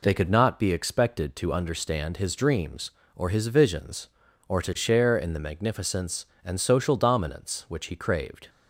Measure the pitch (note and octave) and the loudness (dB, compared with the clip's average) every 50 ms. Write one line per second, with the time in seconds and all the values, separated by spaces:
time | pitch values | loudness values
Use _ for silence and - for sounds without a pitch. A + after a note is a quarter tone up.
0 | - G2+ G2 - F#2+ E2+ G2 A2+ B2+ A#2+ - - A2 F#2+ E2+ E2 - - - - | 2 2 2 2 2 4 6 4 4 4 4 2 0 0 0 0 -2 -2 2 2
1 | A#2+ A#2 - - D#2 C#2+ - - - E2+ C#2+ F2 F2 D#2+ E2 - - - D#2 D2+ | 2 2 2 -4 -4 -4 -4 -4 -4 -2 -2 -2 -2 -4 -6 -6 -4 -4 -4 -2
2 | D2 D#2+ F2 - G2 F2+ - - B2+ D3 C#3+ G2+ D#2 D2 - - - - _ _ | -2 -4 -4 -4 -4 -4 -2 0 2 2 2 2 -2 -4 -8 -12 -12 -14 _ _
3 | _ _ _ - E2 F2+ F#2+ A2 G#2+ A#2 A2+ D3+ D3+ G#2+ E2+ C#2+ C2+ - - - | _ _ _ -4 -2 0 0 0 -2 2 6 6 6 6 4 -6 -8 -10 -12 -12
4 | - _ _ _ _ _ _ _ _ _ F#2+ F2+ - - F2 - - - A2+ A#2 | -14 _ _ _ _ _ _ _ _ _ -2 -2 -2 -2 -4 -4 0 2 4 4
5 | A#2+ A#2+ A#2+ F#2 C#2 E2+ D#2+ D2+ D2+ D2 D#2 - G2+ A2 G#2 - G2+ - - F#2+ | 4 4 2 2 0 -2 -4 -4 -6 -8 -8 -4 -4 -4 -4 -4 -6 -4 -2 -2
6 | F2+ E2+ - - - _ _ _ _ F2+ F2+ F#2+ - - B2+ C3 - - C#3+ G#2 | -4 -4 -6 -10 -10 _ _ _ _ -6 -4 -2 2 4 4 4 4 0 2 4
7 | - A#2+ B2+ A#2 F2 D2 - - - - - - - _ E2 D#2+ - - F2 - | 4 4 4 2 0 -4 -6 -12 -10 -10 -10 -10 -8 _ -8 -8 -8 -8 -10 -6
8 | - - F#2 D#2 C2+ - - - - - _ _ _ | -2 0 0 0 -2 -6 -12 -18 -20 -20 _ _ _